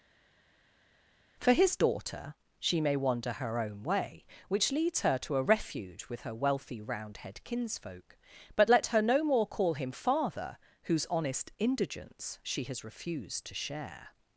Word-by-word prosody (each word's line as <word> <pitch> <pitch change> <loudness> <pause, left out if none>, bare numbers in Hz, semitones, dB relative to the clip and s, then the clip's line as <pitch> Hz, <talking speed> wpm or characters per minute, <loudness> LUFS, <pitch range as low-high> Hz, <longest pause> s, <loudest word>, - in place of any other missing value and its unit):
For 250 - +6
his 375 +5 +5
daughter, - - -1 0.2
she 170 -2 +2
may 145 -2 +2
wander 125 -3 0
her 120 -1 -3
own 105 -2 -6
way, - - -2 0.2
which 205 +7 +3
leads 325 +3 +1
her 130 - +4
to 140 +1 -3
a 130 - +2
refuge 105 - 0
with 120 - -7
her 115 - -7
wealthy 135 -2 -1
roundhead 105 -2 -8
kinsfolk; 225 - -6 0.4
but 210 +1 +7
let 245 - +8
her 220 -2 +4
no 255 +7 +4
more 255 -8 +4
call 180 -6 0
him 130 -3 -4
father, 270 - -1 0.3
whose 160 -4 +1
honest 155 -6 -2
indigence 255 +5 -2
she - - -3
has - - -6
refused - - -6
to - - -10
share!" - - -7
155 Hz, 150 wpm, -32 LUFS, -, 0.4 s, let